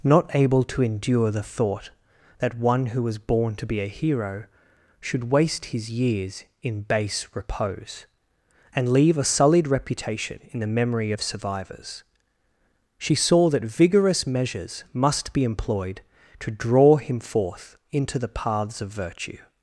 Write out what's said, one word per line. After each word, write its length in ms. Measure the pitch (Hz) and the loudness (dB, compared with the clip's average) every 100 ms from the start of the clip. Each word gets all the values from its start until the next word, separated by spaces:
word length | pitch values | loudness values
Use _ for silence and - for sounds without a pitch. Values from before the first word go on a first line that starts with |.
Not 300 | 139 156 - | 6 4 4
able 300 | 143 135 131 | 0 4 2
to 180 | 123 - | 0 -2
endure 480 | 120 107 127 123 110 | -2 -2 0 0 0
the 140 | 104 | -2
thought 480 | 98 - 110 95 - _ _ _ _ _ | -8 -2 -2 -2 -10 _ _ _ _ _
that 180 | 123 117 | -6 0
one 300 | 120 123 123 | 0 2 0
who 160 | 123 | -2
was 160 | 117 107 | -4 -4
born 380 | - 117 113 104 | 0 0 0 -4
to 100 | 110 | -4
be 140 | 107 | -4
a 80 | 101 | -4
hero 560 | - 156 135 101 98 - _ _ _ _ _ | -4 -2 -2 -4 -8 -14 _ _ _ _ _
should 320 | - 135 120 | -6 -4 2
waste 340 | 139 160 - - | 2 2 -2 -6
his 240 | 120 110 | -8 -6
years 540 | 117 127 104 95 - - _ | -2 0 0 -4 -10 -20 _
in 200 | 123 104 | -8 -8
base 440 | 104 110 104 - - | -2 -2 -2 -6 -8
repose, 720 | - - - 107 95 104 - - _ _ _ _ _ _ | -12 -8 -4 -4 -6 -14 -18 -20 _ _ _ _ _ _
and 180 | - 123 | -2 2
leave 240 | 131 156 156 | 6 6 4
a 80 | |
sullied 420 | 127 - 143 175 147 | 0 4 6 6 4
reputation 720 | 135 - - - 110 - - - | -2 -2 -8 -6 -6 -8 -12 -10
in 80 | 127 | -6
the 80 | 107 | -2
memory 460 | 113 120 117 107 | 0 0 0 -2
of 120 | 104 | -4
survivors, 840 | - 98 104 98 92 - - - _ _ _ _ _ _ _ _ _ _ | -6 -6 -6 -6 -10 -16 -16 -18 _ _ _ _ _ _ _ _ _ _
she 180 | - 151 | -2 0
saw 340 | - 170 170 | 4 4 6
that 140 | 139 | 2
vigorous 600 | 110 - 175 202 196 170 - | -2 2 4 6 2 0 -2
measures 580 | 127 127 101 85 - - | -2 -2 -4 -10 -14 -10
must 380 | 123 139 143 - | 0 0 0 -4
be 120 | 143 | -2
employed 580 | 123 110 - 104 92 95 _ _ _ - | 0 -2 -2 -2 -2 -10 _ _ _ -12
to 100 | - | -10
draw 460 | 107 117 127 143 151 | -6 2 8 8 8
him 240 | - 120 | 2 -6
forth 560 | - 113 90 - - _ _ | -2 -2 -2 -8 -20 _ _
into 260 | 147 135 127 | -4 -2 -4
the 100 | 117 | -6
paths 540 | - 117 107 107 113 | -6 -2 -2 -4 -6
of 80 | 101 | -10
virtue. 540 | 107 87 - - - - _ | -6 -8 -8 -12 -12 -20 _